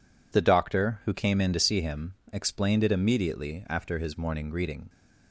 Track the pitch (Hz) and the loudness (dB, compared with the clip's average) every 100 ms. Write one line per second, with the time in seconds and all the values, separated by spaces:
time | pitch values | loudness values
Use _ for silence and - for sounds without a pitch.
0 | _ - _ 107 87 90 - 95 104 110 | _ -20 _ 2 6 4 4 0 0 -2
1 | - 98 101 98 92 87 - 104 78 73 | -4 -2 0 2 2 2 0 0 -2 -6
2 | 82 - - 98 - - 98 107 107 95 | -8 -12 -10 -6 -6 -2 2 2 4 2
3 | 101 123 87 - 73 82 104 82 - 85 | 2 2 0 -2 -6 -8 -6 -6 -4 -4
4 | 80 78 82 78 76 85 87 71 - _ | -4 -4 -4 -4 -4 -4 -4 -6 -14 _
5 | _ _ _ | _ _ _